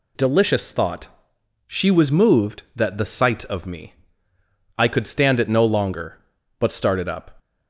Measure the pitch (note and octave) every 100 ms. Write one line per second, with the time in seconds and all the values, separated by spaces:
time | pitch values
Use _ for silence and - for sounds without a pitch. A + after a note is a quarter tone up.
0 | _ - C3 D#3 G3+ B2+ - - F#2+ E2+
1 | - _ _ _ _ _ _ - F#3+ F3
2 | C#3+ D#3 A3+ C3+ G#2 - _ - G#2+ G2+
3 | G#2 - B2+ A2 - F#2+ F2+ E2+ - _
4 | _ _ _ _ _ _ _ - A#2+ B2+
5 | G#2+ - C#3 B2 A2 A2+ A2+ G#2+ G2 E2+
6 | E2 - _ _ _ _ A2+ - A2 F#2+
7 | F2 E2+ - - _ _